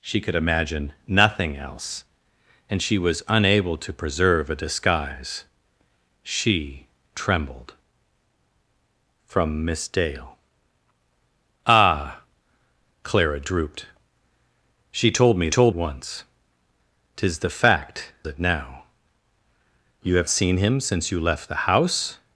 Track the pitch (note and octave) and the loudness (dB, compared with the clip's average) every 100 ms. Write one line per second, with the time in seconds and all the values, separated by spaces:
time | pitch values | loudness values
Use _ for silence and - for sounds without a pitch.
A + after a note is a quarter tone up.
0 | - G#2+ - E2 D#2+ E2 D2+ D#2 C#2+ - | -2 -4 0 0 2 0 0 -4 -6 -12
1 | - F#2+ G#2+ - E2+ C#2 C#2 - - - | 0 4 4 2 -6 -6 -12 -12 -12 -14
2 | _ _ _ _ _ _ _ F#2+ - G#2 | _ _ _ _ _ _ _ -4 0 2
3 | F2 E2 - A2 G2 G#2 F2 D#2+ - - | 2 0 0 2 4 4 2 -6 -8 -8
4 | D#2 D2 F#2 E2 D2+ D2+ D2 - G2 E2 | -6 2 2 2 0 -6 -6 -2 0 0
5 | C#2+ C#2 B1+ - - _ _ _ _ _ | -2 -10 -12 -14 -16 _ _ _ _ _
6 | _ _ - - A#2+ F#2 C#2+ C2+ _ _ | _ _ -8 -2 0 0 -4 -14 _ _
7 | _ - - F2+ C#2+ B1 - - _ _ | _ -6 0 0 -2 -10 -20 -20 _ _
8 | _ _ _ _ _ _ _ _ _ _ | _ _ _ _ _ _ _ _ _ _
9 | _ _ _ G2 D#2+ D#2 D#2+ D#2+ - - | _ _ _ -2 -2 -2 -4 -6 -4 -4
10 | D#2+ C2 B1+ - _ _ _ _ _ _ | -4 -6 -16 -20 _ _ _ _ _ _
11 | _ _ _ _ _ _ A#2+ A2+ F#2+ D2+ | _ _ _ _ _ _ 4 6 6 2
12 | C#2+ - _ _ _ _ _ _ _ _ | -6 -14 _ _ _ _ _ _ _ _
13 | - G#2 D#2+ C#2+ C#2 F2+ D2+ - - _ | 0 2 2 0 -4 -2 -4 -8 -20 _
14 | _ _ _ _ _ _ _ _ _ - | _ _ _ _ _ _ _ _ _ 0
15 | A#2 - B2 F#2 D#2+ B2 A#2+ E2+ E2 C2+ | 0 4 4 4 2 4 4 4 -6 -6
16 | - - - _ _ _ _ _ _ _ | -14 -16 -18 _ _ _ _ _ _ _
17 | _ - G2 D#2+ F2+ - A#2+ E2+ - - | _ -4 -4 -2 -6 2 2 2 -2 -16
18 | - _ D#2 D2 F2+ D#2+ C2 C2 _ _ | -18 _ -14 -4 -2 -2 -6 -18 _ _
19 | _ _ _ _ _ _ _ _ _ _ | _ _ _ _ _ _ _ _ _ _
20 | F#2 F2+ E2 - F2+ F2+ G2+ C3+ - F2+ | 0 2 2 0 2 2 2 0 -2 -4
21 | - F2+ E2 D#2 - D2+ - G2+ F3 - | -2 -2 -2 -2 -6 -4 2 2 2 -2
22 | - - _ | -6 -12 _